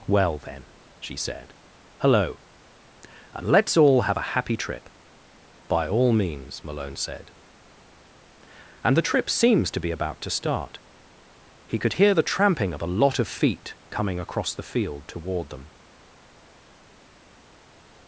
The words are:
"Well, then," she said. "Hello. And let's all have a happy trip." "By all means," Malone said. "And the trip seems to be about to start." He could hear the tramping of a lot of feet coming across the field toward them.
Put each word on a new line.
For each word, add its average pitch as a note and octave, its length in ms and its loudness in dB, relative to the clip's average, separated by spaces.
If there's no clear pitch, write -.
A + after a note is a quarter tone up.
"Well, F#2+ 320 2
then," C#2 260 -14
she - 160 -12
said. B1 380 -10
"Hello. G#2 400 2
And F2+ 140 -8
let's E3+ 280 2
all C#3 260 6
have - 160 -2
a - 140 -6
happy A#2+ 240 -2
trip." - 340 -10
"By E2 200 0
all A#2+ 260 2
means," D#2+ 500 -2
Malone C#2 320 -8
said. - 360 -10
"And B2 120 4
the D#3+ 120 2
trip - 220 0
seems G3 420 4
to - 80 -4
be E2 120 -2
about D#2 300 -4
to - 80 -10
start." A#2 500 -4
He A#2 100 -4
could G#2+ 160 0
hear G3+ 200 4
the E3+ 100 4
tramping D#3 500 2
of D2+ 80 -6
a F2 120 -2
lot C3 260 2
of A2+ 80 0
feet - 480 -2
coming F#2+ 300 -2
across - 340 -4
the - 100 -8
field D2+ 440 -4
toward E2+ 420 -6
them. C2+ 200 -12